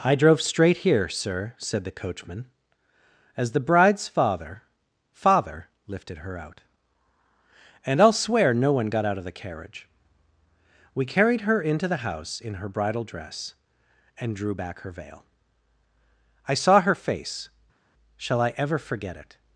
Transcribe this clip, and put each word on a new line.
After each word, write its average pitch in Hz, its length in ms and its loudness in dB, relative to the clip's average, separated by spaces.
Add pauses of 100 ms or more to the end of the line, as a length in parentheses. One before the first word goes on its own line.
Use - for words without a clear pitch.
"I 135 120 4
drove 151 260 6
straight 170 360 2
here, 117 300 2
sir," 98 500 -6
said - 260 -4
the 92 160 -12
coachman, 92 480 -10 (880)
as 123 140 -2
the 143 80 0
bride's 175 480 4
father 95 560 -2 (480)
father 120 580 0 (160)
lifted 92 340 -12
her 90 200 -10
out; 73 240 -16 (1200)
"and 139 160 2
I'll 220 120 8
swear 214 380 2
no 127 220 2
one 113 160 0
got 107 160 -2
out 101 140 -2
of 90 60 -12
the 90 60 -10
carriage." 82 560 -14 (1080)
We 135 100 2
carried 226 360 2
her 208 200 0
into 156 260 0
the 170 140 -2
house 82 400 -8
in 107 140 -8
her 95 140 -8
bridal 107 340 -2
dress - 500 -12 (640)
and 113 180 -6
drew 101 200 -4
back 90 240 -8
her 95 120 -10
veil. 78 320 -16 (1200)
I 139 80 0
saw 190 260 6
her 175 140 0
face. - 540 -8 (680)
Shall 120 240 -2
I 120 160 0
ever 147 220 -2
forget 98 380 -8
it? - 200 -20 (180)